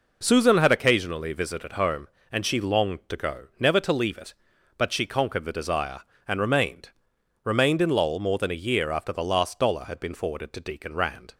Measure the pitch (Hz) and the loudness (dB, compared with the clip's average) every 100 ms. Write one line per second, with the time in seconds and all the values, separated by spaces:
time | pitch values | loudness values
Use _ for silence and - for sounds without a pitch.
0 | _ _ - 247 240 196 156 123 127 117 | _ _ 4 6 6 6 6 4 4 4
1 | 90 80 80 78 - 85 78 - 92 73 | 0 -6 -6 -4 -4 -4 -8 0 0 0
2 | 71 _ _ 110 104 123 98 104 104 90 | -10 _ _ -6 -2 -2 2 2 2 -4
3 | _ - 78 64 64 _ 131 185 180 139 | _ -6 -6 -6 -18 _ 2 2 0 0
4 | 117 87 - _ _ _ _ - - - | -2 -4 -16 _ _ _ _ -4 -2 -2
5 | 120 131 131 90 80 82 78 80 69 65 | -2 0 0 -2 -4 -6 -2 -2 -2 -10
6 | - _ - 98 107 139 87 85 - _ | -18 _ -6 -2 2 2 0 -6 -20 _
7 | _ _ _ _ 110 113 135 160 175 123 | _ _ _ _ -2 2 2 2 2 2
8 | 80 82 101 98 95 85 104 117 78 78 | 2 0 0 0 -2 -4 -2 0 0 -2
9 | - 85 87 92 87 - 120 80 65 85 | -4 -6 0 0 0 0 0 0 -8 -8
10 | 87 85 85 73 73 92 82 73 80 78 | -8 -4 -6 -6 -10 -10 -12 -10 -8 -2
11 | 85 - - | -2 -4 -20